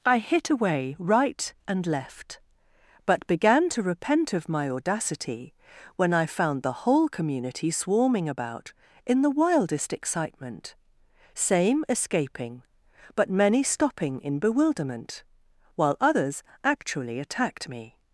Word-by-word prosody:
I 250 -1 +6
hit 315 +9 0
away 155 - 0
right 225 +9 +1
and 190 -3 -2
left, 145 -5 -6 0.7
but - - +2
began 220 - +5
to 235 -8 -2
repent 280 - 0
of 170 -2 -3
my 150 -3 -1
audacity 145 - -4 0.4
when 180 -1 +2
I 165 -1 +3
found 155 -5 -2
the 130 - -1
whole 270 - +3
community 145 - -4
swarming 205 +3 +1
about 120 -5 -8 0.3
in 250 +2 +3
the 290 - +4
wildest 290 - +2
excitement, 140 -7 -6 0.6
same 215 - +3
escaping, 135 - -2 0.5
but - - +2
many 205 +6 +4
stopping 230 - 0
in 145 0 -4
bewilderment, 220 - -1 0.5
while 145 -2 +2
others 265 - +2 0.2
actually 145 - -2
attacked 225 - -4
me. 115 -4 -14
175 Hz, 120 wpm, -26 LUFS, -, 0.7 s, I